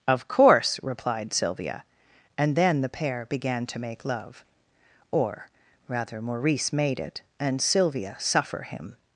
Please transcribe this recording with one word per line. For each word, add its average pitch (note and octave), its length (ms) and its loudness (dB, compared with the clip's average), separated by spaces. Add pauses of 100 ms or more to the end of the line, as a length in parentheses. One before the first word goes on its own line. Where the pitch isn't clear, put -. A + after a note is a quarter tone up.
"Of B2+ 200 2
course," A#3+ 540 6
replied A2+ 520 -4
Sylvia. F2+ 500 -4 (540)
And D3 180 2
then E3 260 4
the C3 80 0
pair B2+ 360 -4
began B2+ 420 -2
to - 120 -8
make A#2 260 -10
love, A#2 380 -6 (680)
or, B2 380 0 (380)
rather, A#2 340 -4
Maurice A#2+ 520 0
made D3 260 0
it, - 220 -8 (180)
and C3+ 220 0
Sylvia C3+ 560 0
suffer - 460 -2
him. A2 320 -12 (200)